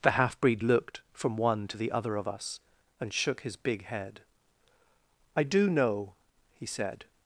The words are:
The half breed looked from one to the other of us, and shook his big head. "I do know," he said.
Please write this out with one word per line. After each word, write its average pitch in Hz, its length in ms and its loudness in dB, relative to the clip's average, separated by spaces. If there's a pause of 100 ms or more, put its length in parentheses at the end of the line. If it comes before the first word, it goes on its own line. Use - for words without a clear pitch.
The 135 100 6
half - 300 2
breed 117 220 4
looked - 400 2 (100)
from 117 240 -2
one 110 320 0
to 104 100 -10
the 110 160 -4
other 113 240 -2
of 101 120 -2
us, - 340 -8 (400)
and 110 120 -6
shook - 280 -2
his 113 160 -8
big 104 280 -4
head. 101 360 -10 (1120)
"I 156 80 2
do 196 280 4
know," 104 420 0 (420)
he 117 120 -12
said. - 380 -6 (200)